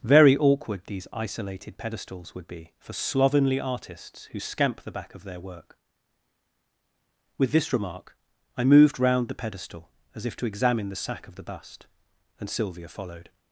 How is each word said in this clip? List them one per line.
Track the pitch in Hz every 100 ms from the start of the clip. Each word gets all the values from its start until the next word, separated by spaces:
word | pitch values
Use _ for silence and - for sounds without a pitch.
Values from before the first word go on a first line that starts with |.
"Very | 113 147 147
awkward | 139 147 139 - 98
these | - 98 -
isolated | 110 110 - 98 95 - -
pedestals | 113 107 - 92 87
would | 92 85
be | 85 80 _
for | -
slovenly | 104 - 135 135 143 135 135
artists | 131 123 - 82 - - -
who | 101
scamp | - - 139 110
the | -
back | 98 90
of | 95
their | 95 90
work." | 92 87 _ _ _ _ _ _ _ _ _ _ _ _ _ _ _ _ _ -
With | 131
this | 151 -
remark | 117 95 90 - _ _ _ _ -
I |
moved | 123 147 147 -
round | 127 127 120
the |
pedestal | - 113 95 - 87 - _ _
as | 113
if | 110 -
to |
examine | 117 101 123 120 101
the |
sack | 95 - - -
of |
the | 95
bust, | 90 90 - - - _ _ _ _ _
and | 101
Sylvia | - 104 87 85
followed. | - 90 85 85 _ _